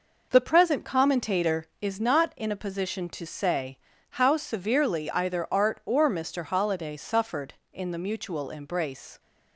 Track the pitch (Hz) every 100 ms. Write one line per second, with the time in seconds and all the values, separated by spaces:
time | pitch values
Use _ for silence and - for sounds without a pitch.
0 | _ _ _ 254 247 330 349 294 - 262
1 | 277 262 - 185 170 160 - _ 202 190
2 | 226 294 330 - 220 202 208 190 190 -
3 | 175 - 165 - 185 151 131 131 _ _
4 | _ - 254 - - 208 185 262 277 165
5 | 156 180 180 175 - 196 208 - - 254
6 | 302 175 160 - 151 185 208 185 156 151
7 | - 226 220 156 139 - _ 202 180 170
8 | 190 214 - 160 139 147 143 175 151 131
9 | - - _ _ _